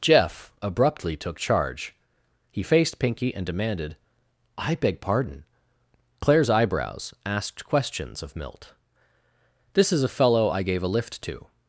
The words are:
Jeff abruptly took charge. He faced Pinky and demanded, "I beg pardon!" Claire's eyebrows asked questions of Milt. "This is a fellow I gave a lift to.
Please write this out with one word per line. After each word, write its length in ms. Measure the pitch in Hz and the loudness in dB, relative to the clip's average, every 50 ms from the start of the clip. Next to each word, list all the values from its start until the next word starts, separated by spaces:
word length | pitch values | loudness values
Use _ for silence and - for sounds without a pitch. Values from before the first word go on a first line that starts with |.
Jeff 500 | - 156 160 135 90 80 - - - - _ _ | 6 6 6 6 6 4 -4 -14 -20 -20 _ _
abruptly 560 | - 101 87 104 127 151 - - - 85 80 | -8 -6 0 2 2 2 2 -2 -6 -6 -6
took 200 | 73 - 90 80 | -6 -8 -10 -8
charge. 580 | - - - 117 90 73 67 64 69 - - _ _ _ _ _ _ _ _ _ _ _ _ | -8 -2 0 2 2 0 -2 -6 -10 -12 -14 _ _ _ _ _ _ _ _ _ _ _ _
He 120 | _ 101 95 | _ -6 0
faced 360 | - 156 165 165 - - _ | 4 4 4 4 2 -2 _
Pinky 360 | - 120 117 - 123 123 - | -2 -2 -2 -2 -4 -4 -4
and 100 | 98 92 | -4 -6
demanded, 520 | 90 85 92 107 113 107 85 78 76 80 _ _ _ _ _ _ _ _ _ _ _ _ | -4 -4 -4 -2 -2 -4 -4 -6 -8 -10 _ _ _ _ _ _ _ _ _ _ _ _
"I 200 | - - 131 170 | -8 -4 -4 -2
beg 240 | - - 107 87 - | 0 0 -2 -2 -2
pardon!" 440 | - 98 101 123 135 87 69 69 - _ _ _ _ _ _ _ _ _ _ _ _ _ _ _ | -4 -2 0 0 -2 -4 -10 -14 -18 _ _ _ _ _ _ _ _ _ _ _ _ _ _ _
Claire's 280 | - - 147 160 147 113 | 2 4 4 6 4 4
eyebrows 640 | 110 110 117 98 90 76 60 50 50 - - - - _ _ | 4 4 4 2 0 -2 -2 -4 -8 -12 -14 -14 -16 _ _
asked 400 | 98 104 104 - - _ - - | -4 -4 -4 -4 -6 _ -14 -4
questions 560 | - - 143 135 - - - 78 62 55 - | 0 0 0 0 -2 -6 -8 -10 -8 -10 -12
of 140 | - 73 - | -12 -10 -8
Milt. 380 | 85 73 65 - _ - - _ _ _ _ _ _ _ _ _ _ _ _ _ _ _ _ _ _ _ _ _ | -8 -8 -8 -10 _ -20 -20 _ _ _ _ _ _ _ _ _ _ _ _ _ _ _ _ _ _ _ _ _
"This 180 | 190 196 - | 2 2 2
is 120 | 185 147 131 | 2 0 0
a 60 | 127 | -2
fellow 400 | - - 135 123 117 113 110 98 | 2 4 4 4 6 4 2 2
I 140 | 80 95 95 | 0 0 0
gave 200 | 92 92 90 90 | 0 -2 0 0
a 40 | |
lift 340 | 90 98 117 113 - - - - | 0 0 -2 -2 -4 -12 -12 -10
to. 240 | - 71 - - _ _ _ _ | -10 -12 -12 -16 _ _ _ _